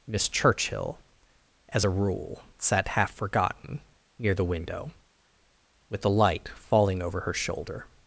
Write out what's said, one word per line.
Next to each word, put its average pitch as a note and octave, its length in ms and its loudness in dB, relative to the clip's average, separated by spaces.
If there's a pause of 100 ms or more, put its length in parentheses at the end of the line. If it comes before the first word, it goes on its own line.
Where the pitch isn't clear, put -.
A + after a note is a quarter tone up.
Miss G#2+ 200 -2
Churchill, - 720 0 (680)
as G#2+ 160 0
a G2+ 60 4
rule, G2 520 -2 (160)
sat - 320 0
half - 220 0
forgotten - 720 -2 (360)
near G#2 160 0
the F#2+ 100 0
window, F2 480 -6 (1000)
with G2+ 120 -6
the G2+ 80 4
light G2+ 460 4
falling G2 460 4
over F2 200 -4
her F2 140 -4
shoulder. - 540 -6 (180)